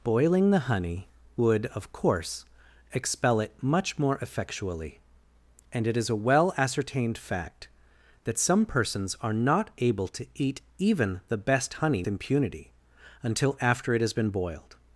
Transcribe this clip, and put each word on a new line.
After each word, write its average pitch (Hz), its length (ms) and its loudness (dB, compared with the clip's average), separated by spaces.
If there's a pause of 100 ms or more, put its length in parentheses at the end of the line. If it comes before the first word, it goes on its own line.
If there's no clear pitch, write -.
Boiling 170 460 4
the 196 100 4
honey, 95 500 -2 (280)
would, 113 300 2
of - 240 -10
course, - 540 -2 (480)
expel 120 460 0
it 110 220 -4
much 160 380 0
more 139 220 2
effectually, 85 800 -6 (720)
and 117 140 -2
it 113 100 0
is 113 140 0
a 117 60 2
well 139 420 2
ascertained 131 600 -2
fact - 500 -8 (560)
that 117 160 -4
some 208 260 4
persons 104 560 -2
are 110 120 -2
not 139 440 2
able 104 300 0
to - 260 -10
eat 135 280 -4 (160)
even 135 500 2
the 113 100 -2
best - 360 0
honey 131 340 0
impunity, 104 640 -2 (500)
until 131 380 0
after 120 340 2
it 113 80 4
has 110 120 0
been 110 160 0
boiled! 87 460 -6 (200)